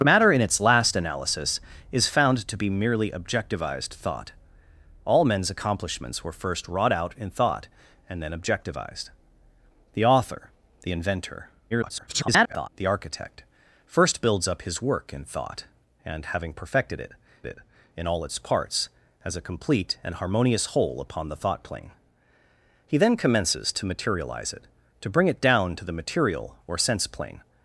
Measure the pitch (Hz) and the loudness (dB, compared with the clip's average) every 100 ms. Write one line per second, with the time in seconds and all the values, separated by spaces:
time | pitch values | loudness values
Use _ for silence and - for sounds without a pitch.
0 | - 196 220 139 107 - 107 120 117 98 | 8 8 8 6 4 4 6 6 4 0
1 | 85 69 67 - 71 - - - - 131 | -2 -4 -4 -4 -4 -6 -10 -20 -4 -2
2 | - 151 139 127 - 98 104 98 113 113 | 2 4 4 4 -2 -4 -2 0 0 0
3 | 107 90 85 117 - 92 78 65 - - | -2 -6 -4 -4 -2 -4 -4 -6 -8 -8
4 | - 64 - - _ - _ - - - | -6 -6 -12 -20 _ -20 _ -20 -20 -12
5 | - 139 147 101 92 95 107 101 87 - | 2 4 4 2 -2 -4 -2 -2 -4 -8
6 | 62 - 82 - 92 85 - 90 110 92 | -8 -10 -10 -8 -6 -6 -4 0 2 2
7 | 87 - 101 - 120 60 - _ _ _ | -2 -8 -10 -2 -2 -2 -10 _ _ _
8 | _ 87 78 85 90 104 - 69 50 - | _ -10 -8 -6 -4 -4 -4 -10 -12 -12
9 | - _ _ _ _ _ _ _ _ - | -16 _ _ _ _ _ _ _ _ 2
10 | 113 131 - - - _ _ _ 92 85 | 6 6 4 -12 -16 _ _ _ -6 -2
11 | 90 95 - - - _ _ 117 - - | -2 -2 -6 -14 -18 _ _ -2 -2 -8
12 | - - - 170 - - 62 - 92 101 | -8 -4 2 4 4 -2 -8 -2 0 0
13 | - - - - _ _ _ _ _ - | -4 -12 -12 -16 _ _ _ _ _ 4
14 | 180 - 117 101 92 87 - 87 127 107 | 4 4 2 2 0 -4 -6 -4 -2 -2
15 | - 71 69 80 60 - - _ _ _ | -4 -12 -8 -8 -8 -10 -16 _ _ _
16 | - 78 76 90 82 - - 135 - 71 | -10 -8 -4 -4 -6 -10 -2 -2 -2 -8
17 | - - _ _ - - _ _ _ - | -10 -16 _ _ -14 -14 _ _ _ -6
18 | 85 85 76 - - 104 - - - _ | -2 -2 -4 -10 -2 -2 0 -6 -6 _
19 | _ _ - 85 - 85 - 131 87 - | _ _ -8 -8 -8 -6 0 0 0 -6
20 | - 85 92 104 127 107 - 147 82 64 | -6 -6 0 2 4 2 0 0 0 -2
21 | 67 - 78 76 101 - - - - - | -8 -6 -6 -4 -2 -4 -8 -14 -14 -20
22 | _ _ _ _ _ _ _ _ _ 147 | _ _ _ _ _ _ _ _ _ 4
23 | 214 233 147 113 87 - 52 - 98 87 | 4 4 4 4 2 -2 -4 -4 -4 -2
24 | - 92 65 58 53 - - _ _ _ | -2 -2 -4 -6 -8 -12 -18 _ _ _
25 | 110 156 185 - 131 120 92 82 90 82 | 0 2 2 4 4 4 2 -2 -6 -8
26 | - 170 131 71 55 - - 85 - 107 | -4 0 0 0 -8 -16 -8 -2 0 0
27 | - - 60 - _ _ | -4 -8 -12 -12 _ _